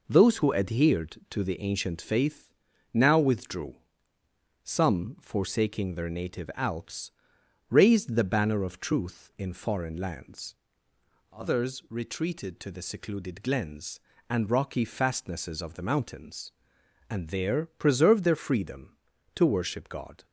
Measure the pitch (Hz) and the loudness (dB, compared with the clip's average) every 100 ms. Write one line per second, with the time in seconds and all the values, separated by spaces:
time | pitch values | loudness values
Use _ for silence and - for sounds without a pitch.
0 | - 135 233 - 143 87 98 113 156 92 | 6 8 8 6 2 2 0 2 4 4
1 | 80 - _ - 95 90 101 101 95 85 | -2 -12 _ -4 -2 -2 -2 -2 -4 -6
2 | - 110 147 - - _ _ _ _ 113 | -2 0 0 -4 -20 _ _ _ _ 4
3 | 135 160 139 113 - 90 73 - _ _ | 6 6 4 0 -2 -8 -8 -12 _ _
4 | _ _ _ _ _ _ - - 156 92 | _ _ _ _ _ _ -4 2 4 2
5 | 104 143 - 104 95 - 110 - 95 85 | -2 -10 -6 -4 -2 0 0 0 -4 -2
6 | 85 85 90 - 80 - 127 85 - - | -4 -4 -6 -8 -10 -4 -4 -4 -8 -10
7 | - _ _ _ _ _ _ 123 208 226 | -10 _ _ _ _ _ _ 6 8 6
8 | - 117 95 107 104 107 92 - - 151 | 2 0 2 2 2 0 -2 -6 -2 -2
9 | 90 - - - 95 87 - 101 82 80 | -2 -10 -20 -8 -8 -6 -4 -4 -4 -4
10 | 92 87 - 92 - _ _ _ _ _ | -6 -8 -14 -14 -16 _ _ _ _ _
11 | _ _ _ - 185 127 127 131 _ 113 | _ _ _ -10 -2 -2 -2 -6 _ -8
12 | 117 - 170 175 98 90 101 90 - 95 | -8 -4 -4 -4 -10 -10 -12 -10 -10 -10
13 | - 101 92 87 127 135 80 76 - - | -8 -8 -8 -8 -4 -2 -4 -10 -12 -14
14 | _ _ _ 120 104 123 143 127 113 - | _ _ _ -2 2 0 0 -2 -4 0
15 | 131 - - 85 - 78 82 82 92 143 | -2 -2 -6 -8 -6 -8 -8 -6 -2 -2
16 | - 71 78 - - _ _ _ _ _ | -2 -12 -14 -16 -16 _ _ _ _ _
17 | _ 107 80 95 92 135 165 _ 147 127 | _ -6 -4 -2 0 -2 -4 _ 2 6
18 | 165 226 170 160 - 123 92 69 67 _ | 6 6 2 -2 0 0 0 -10 -16 _
19 | _ _ _ - 165 98 85 98 - 76 | _ _ _ 2 4 4 -2 -8 -8 -10
20 | 67 73 _ | -10 -16 _